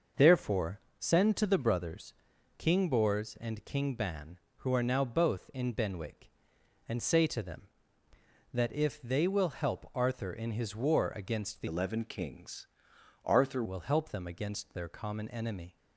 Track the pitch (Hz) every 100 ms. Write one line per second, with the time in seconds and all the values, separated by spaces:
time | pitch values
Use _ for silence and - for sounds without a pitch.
0 | _ - 147 180 - 98 82 98 _ _
1 | - 165 208 - 196 185 117 90 85 82
2 | - _ _ _ _ - 160 180 185 123
3 | 107 104 110 - 113 110 - 139 143 117
4 | 98 78 73 90 _ _ 131 127 120 131
5 | 131 120 165 95 - 131 123 113 104 90
6 | 78 - - _ _ _ _ _ - 117
7 | - 165 160 - 90 - 98 _ _ _
8 | _ - _ _ _ 120 120 147 147 -
9 | 117 131 175 196 180 - 139 95 - 131
10 | 123 - 95 - 117 110 110 107 135 151
11 | 90 - 95 110 101 - 85 82 92 113
12 | 110 - 78 64 87 - - _ _ -
13 | - _ - 107 135 131 110 95 - 156
14 | 156 98 87 87 104 104 - 92 85 -
15 | 107 107 107 117 113 98 87 _ _